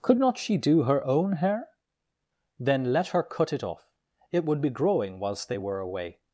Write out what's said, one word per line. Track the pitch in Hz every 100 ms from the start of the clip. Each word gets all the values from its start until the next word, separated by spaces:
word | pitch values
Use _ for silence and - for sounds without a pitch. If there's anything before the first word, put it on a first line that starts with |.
Could | - 247
not | 262 -
she | - 196
do | 143 160
her | 123 139
own | 135 143 190
hair? | 175 185 214 - _ _ _ _ _ _ _ _ _
Then | 127 135 127
let | 143 180
her | 175
cut | - - 160
it | 147
off; | 95 82 _ _ _ _ _
it | 175
would | 156 151
be | 143
growing | 123 170 175 101 92
whilst | 101 101 -
they | 101
were | 98 98
away. | 92 92 87 - _